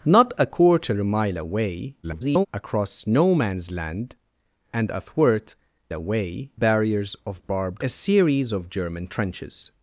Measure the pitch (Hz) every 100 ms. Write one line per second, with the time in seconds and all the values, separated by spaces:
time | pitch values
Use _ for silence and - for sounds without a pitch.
0 | 151 202 247 - 139 - 175 170 - 104
1 | 101 107 104 87 82 104 107 87 131 -
2 | 82 80 135 151 196 - - 104 101 -
3 | - 120 180 175 107 92 87 90 78 87
4 | 131 - _ _ _ _ _ 117 110 98
5 | - - 147 110 - - _ _ _ 80
6 | 82 110 92 95 135 - 113 110 110 104
7 | 101 - - 92 - 95 92 92 127 -
8 | - 202 170 139 127 101 87 98 87 85
9 | 87 - 98 - 78 - - _